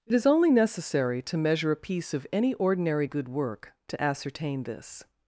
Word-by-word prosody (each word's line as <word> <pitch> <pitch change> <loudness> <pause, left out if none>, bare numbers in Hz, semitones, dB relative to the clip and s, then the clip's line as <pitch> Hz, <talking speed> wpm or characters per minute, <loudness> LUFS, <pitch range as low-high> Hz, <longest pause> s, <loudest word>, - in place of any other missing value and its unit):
It 235 - +2
is 245 - +2
only 320 +4 +7
necessary 170 - +2
to 165 +7 -5
measure 160 0 +1
a - - +2
piece 170 0 -6
of 140 -1 -5
any 245 +6 +2
ordinary 175 -7 +1
good 145 -1 -4
work 125 -5 -6 0.2
to - - -8
ascertain 140 -1 -3
this. 115 -2 -11
155 Hz, 180 wpm, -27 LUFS, 140-190 Hz, 0.2 s, only